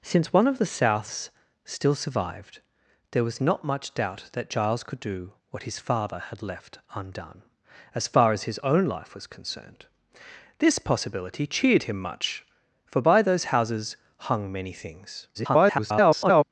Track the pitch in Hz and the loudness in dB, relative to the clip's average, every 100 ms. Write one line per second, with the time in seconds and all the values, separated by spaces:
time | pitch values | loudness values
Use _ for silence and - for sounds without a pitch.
0 | - 175 156 180 254 262 202 - 117 107 | 2 0 4 4 4 2 -4 2 2 2
1 | - - - _ _ _ - - 139 143 | -4 -12 -14 _ _ _ -16 -2 0 0
2 | - 123 87 92 - - _ _ _ _ | -2 -2 -4 -8 -18 -20 _ _ _ _
3 | _ 127 117 - 131 - 147 139 - - | _ -2 -2 0 -2 0 -4 -6 -6 -4
4 | 101 98 - 127 - 117 107 120 - 127 | -4 -6 -10 -10 -6 -2 0 -2 -4 -10
5 | 110 92 90 _ _ - - - - 117 | -8 -8 -10 _ _ -12 -10 -12 -4 -2
6 | 104 87 - 110 104 87 - - _ - | -2 -8 -12 -10 -10 -10 -14 -20 _ -12
7 | 95 95 87 - _ _ _ - - 120 | -10 -12 -14 -20 _ _ _ -20 -10 -8
8 | - 135 117 107 - 107 131 165 175 85 | 2 4 4 2 -4 -4 0 2 2 -4
9 | - 101 - - - - - - - _ | -10 -18 -18 -16 -14 -14 -16 -20 -20 _
10 | _ _ - - - _ 320 - - 123 | _ _ -20 -20 -20 _ 2 2 0 -2
11 | 110 101 92 - 143 - 262 214 - 101 | -2 -8 -8 -6 -6 0 4 4 2 -6
12 | 92 - - - _ _ _ _ _ 143 | -6 -6 -8 -8 _ _ _ _ _ 0
13 | 131 202 196 180 - 123 113 110 110 - | 4 4 4 0 0 0 0 -4 -6 -14
14 | _ _ - 113 101 95 92 - 98 80 | _ _ -4 -2 -2 -6 -8 -10 -16 -16
15 | 101 - - - 117 139 196 143 107 107 | -18 -20 -18 -10 2 4 4 2 0 4
16 | 190 151 185 170 - | 4 4 6 4 6